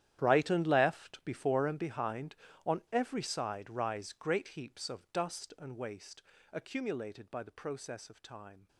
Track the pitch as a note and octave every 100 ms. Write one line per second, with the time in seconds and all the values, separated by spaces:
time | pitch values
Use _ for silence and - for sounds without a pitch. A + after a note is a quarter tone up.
0 | _ - B2+ C#3 D3+ F3+ D#3 C#3 C3+ -
1 | - - - B2 C#3+ C3 D3 D#3 E3 B2+
2 | A2+ A2+ D3+ - - - - E3+ _ A#3+
3 | B3 B3+ - - A#2 G2+ G2+ A#2 A2+ G#2+
4 | G2 - D#3 E3+ - - A#2+ - - A#2
5 | _ F3 E3+ - - - C#3+ A#2+ A#2+ G2+
6 | - - _ _ _ D#3+ - C4 A#3+ C#3
7 | G#2+ G#2 G#2+ B2+ G#2+ - D3+ C3+ - A#2
8 | - A2 - A2+ G2+ G2 G2